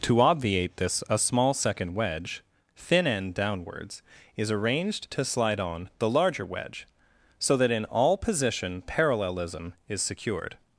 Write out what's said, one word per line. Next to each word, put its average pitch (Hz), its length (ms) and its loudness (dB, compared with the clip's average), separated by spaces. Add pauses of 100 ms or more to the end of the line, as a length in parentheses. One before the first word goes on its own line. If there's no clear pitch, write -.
To 117 180 4
obviate 120 580 4
this - 320 0
a 107 100 2
small 131 340 2
second 98 400 -2
wedge, 90 500 -4 (320)
thin 175 300 2
end 95 300 -2
downwards, 95 640 -4 (340)
is 107 140 -2
arranged 123 640 -2
to 139 120 -4
slide 110 360 0
on 87 380 -6
the 110 120 0
larger 147 360 0
wedge, - 420 -10 (500)
so - 200 4
that 123 120 6
in 110 160 0
all 143 300 4
position 123 680 -2
parallelism 90 920 -2 (140)
is 101 140 -4
secured. - 540 -4 (240)